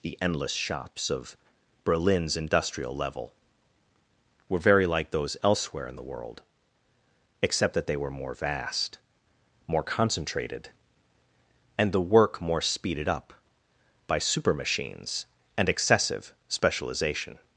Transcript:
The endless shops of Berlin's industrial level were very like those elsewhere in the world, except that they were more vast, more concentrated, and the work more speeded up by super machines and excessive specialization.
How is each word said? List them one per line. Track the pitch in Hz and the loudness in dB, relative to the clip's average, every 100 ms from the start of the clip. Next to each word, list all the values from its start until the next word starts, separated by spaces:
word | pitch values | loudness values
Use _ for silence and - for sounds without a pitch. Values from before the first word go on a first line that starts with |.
The | - - | -8 -2
endless | 90 80 69 | -2 0 -4
shops | - - 73 65 - - | -4 -4 -6 -8 -10 -4
of | 67 60 - _ _ _ _ | -4 -6 -20 _ _ _ _
Berlin's | - 82 90 95 80 | 0 2 2 2 0
industrial | 82 78 85 - - 64 | -4 2 0 0 -6 -6
level | 67 69 62 58 _ _ _ _ _ _ _ _ _ _ _ _ | -4 -6 -6 -12 _ _ _ _ _ _ _ _ _ _ _ _
were | 92 | 4
very | 104 98 90 | 8 8 6
like | 80 78 | 2 0
those | 78 73 - | -2 -2 2
elsewhere | 101 104 - 76 64 | 4 4 0 -8 -10
in | 64 | -10
the | |
world, | 64 62 58 57 _ _ _ _ _ _ _ _ _ _ | -10 -10 -10 -14 _ _ _ _ _ _ _ _ _ _
except | 113 - 104 | -2 2 2
that | - 80 | 0 -2
they | 73 | -4
were | 69 | -4
more | 69 65 | -6 -8
vast, | 62 73 71 62 - - - _ _ _ _ _ _ - | -4 -4 -4 -6 -6 -6 -10 _ _ _ _ _ _ -2
more | 80 | -2
concentrated, | 76 - 113 - 76 - 62 60 - _ _ _ _ _ _ _ _ _ _ - | 0 0 0 0 -4 -6 -6 -10 -14 _ _ _ _ _ _ _ _ _ _ 0
and | 104 | 2
the | 95 | 2
work | 90 113 107 - | 8 8 8 2
more | 85 82 | -2 0
speeded | - - 98 73 80 | -2 -4 -4 -2 -2
up | 80 - - _ _ _ _ _ _ - | -4 -6 -20 _ _ _ _ _ _ -2
by | 80 | -2
super | - - 107 | 0 0 0
machines | 73 - - 60 50 50 - - _ _ - | 0 -2 -4 -6 -10 -10 -10 -10 _ _ 0
and | 92 | 2
excessive | 87 - 107 - 50 - _ _ | 2 4 4 4 -4 -8 _ _
specialization. | - 92 - 62 65 78 76 - 55 _ | 0 2 2 -6 -2 -2 -2 -8 -14 _